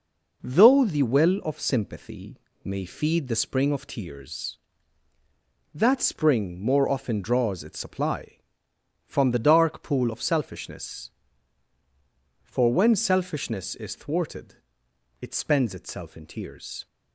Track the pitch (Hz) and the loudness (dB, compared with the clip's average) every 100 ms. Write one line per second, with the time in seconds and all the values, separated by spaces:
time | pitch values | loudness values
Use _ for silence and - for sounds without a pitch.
0 | _ _ _ _ 127 135 226 277 233 147 | _ _ _ _ 0 8 8 8 4 2
1 | 120 135 165 190 - - - 123 101 - | 2 4 4 2 -4 -6 -2 0 -2 -8
2 | - 87 92 120 _ _ 98 98 92 - | -12 -12 -12 -16 _ _ -6 -4 -6 -4
3 | 156 165 127 113 - 131 143 143 - - | 0 0 -2 -4 -2 0 0 -2 -6 -8
4 | 87 69 69 - - - _ _ _ _ | -8 -10 -12 -10 -12 -12 _ _ _ _
5 | _ _ _ _ _ _ _ 147 226 269 | _ _ _ _ _ _ _ 0 2 2
6 | - - 156 120 98 87 107 139 135 135 | -2 2 2 4 0 -4 0 2 2 0
7 | - 107 98 123 117 92 78 - - - | -2 -4 0 0 0 -4 -8 -10 -10 -4
8 | 151 120 - _ _ _ _ _ _ _ | -2 -4 -8 _ _ _ _ _ _ _
9 | _ - 135 117 143 165 160 - - 139 | _ 0 2 4 4 4 4 -2 -2 0
10 | 120 113 - 165 - - - - - - | 0 -2 -2 -2 -2 -12 -12 -12 -12 -14
11 | - _ _ _ _ _ _ _ _ _ | -16 _ _ _ _ _ _ _ _ _
12 | _ _ _ _ _ - 120 131 226 220 | _ _ _ _ _ 0 2 4 4 2
13 | - 185 180 147 - 101 - - 107 - | 2 0 0 -8 -6 -6 -6 -8 -10 -10
14 | - 165 165 - - - _ _ _ _ | -4 -4 -4 -8 -14 -20 _ _ _ _
15 | _ _ - - - 143 117 92 - 101 | _ _ -8 -6 0 2 2 -4 -8 -10
16 | 85 - 78 - 87 69 - - - _ | -10 -12 -12 -10 -10 -10 -14 -14 -16 _
17 | _ | _